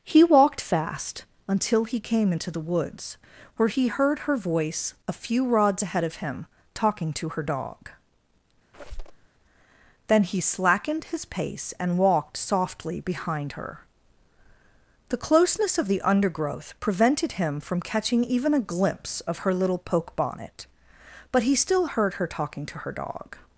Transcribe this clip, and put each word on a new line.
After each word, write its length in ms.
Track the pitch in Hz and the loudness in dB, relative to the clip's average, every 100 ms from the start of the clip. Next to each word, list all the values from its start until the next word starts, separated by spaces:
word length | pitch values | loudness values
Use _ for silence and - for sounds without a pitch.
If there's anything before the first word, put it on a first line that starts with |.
He 200 | - 311 | 6 8
walked 380 | 339 285 285 - | 10 8 8 2
fast 600 | - 170 165 143 - - - _ - | -2 -2 -2 -8 -10 -12 -16 _ -2
until 380 | 202 - 220 | -2 2 2
he 140 | 226 233 | 2 -6
came 340 | - 226 208 | 0 0 2
into 180 | 165 - | 0 -4
the 80 | 165 | -6
woods, 580 | 160 175 147 - - - - - - - | -2 -2 -2 -8 -16 -16 -20 -20 -18 0
where 120 | 226 | 0
he 200 | 262 254 | 2 0
heard 320 | - 277 294 | 2 2 2
her 160 | - 277 | -2 -2
voice 580 | 180 165 156 - - - - | 0 0 0 -4 -8 -8 -8
a 40 | |
few 340 | - - 233 254 | -8 -2 -2 2
rods 380 | 226 208 196 | 4 4 2
ahead 220 | 180 180 | -2 -2
of 120 | 165 - | -2 -4
him 300 | 156 160 - _ _ | -8 -8 -12 _ _
talking 380 | - 214 - 160 | 0 0 0 -4
to 180 | 147 160 | -4 -6
her 120 | 160 | -4
dog. 480 | 147 135 - - - - _ _ _ _ _ _ _ - - - - - _ _ _ _ _ _ _ _ - | -4 -4 -6 -12 -20 -20 _ _ _ _ _ _ _ -18 -10 -8 -8 -12 _ _ _ _ _ _ _ _ 2
Then 160 | 214 | 4
he 160 | 185 190 | 4 0
slackened 680 | - - 185 190 - 320 - | -2 0 2 2 0 -4 -4
his 180 | 320 | -8
pace 500 | - - 147 - - - | -6 -6 -6 -6 -12 -4
and 180 | 180 175 | -2 4
walked 380 | 190 165 - - | 4 4 0 -12
softly 640 | - 196 180 - 160 165 | -2 0 0 -4 -8 -6
behind 540 | 147 160 - 156 143 | -6 -6 -4 -4 -6
her. 260 | - - - - _ _ _ _ _ - - _ _ _ _ _ | -8 -12 -14 -20 _ _ _ _ _ -20 -20 _ _ _ _ _
The 80 | 240 | -6
closeness 600 | - 311 359 - 415 - | 4 6 6 2 0 0
of 100 | 196 | 0
the 140 | 196 | 0
undergrowth 720 | - 202 202 156 147 135 - - | 2 2 2 -2 -6 -6 -12 -6
prevented 540 | - 185 233 294 294 | -4 4 4 4 -2
him 260 | - 160 147 | -2 -2 -2
from 200 | - 180 | -4 -6
catching 440 | - 220 - 233 | -2 -4 0 0
even 300 | 240 247 294 | 2 0 2
a 60 | 294 | 0
glimpse 600 | 202 170 190 - - - | 0 0 0 0 -10 -8
of 180 | - 170 | -6 -2
her 140 | 190 | 0
little 240 | 185 185 180 | 2 0 0
poke 380 | - 170 165 - | 0 0 0 -4
bonnet; 500 | 135 - - - - _ _ - - - - | -4 -4 -14 -16 -20 _ _ -20 -20 -20 -2
but 140 | 254 | 0
he 100 | 226 | 2
still 320 | 269 - 370 330 | 0 2 2 2
heard 300 | - 196 - | 0 0 0
her 100 | 175 | -6
talking 400 | - 147 - 151 | -4 -6 -6 -10
to 140 | 156 | -8
her 120 | 139 | -8
dog. 460 | - 67 - - - - | -8 -8 -10 -12 -18 -20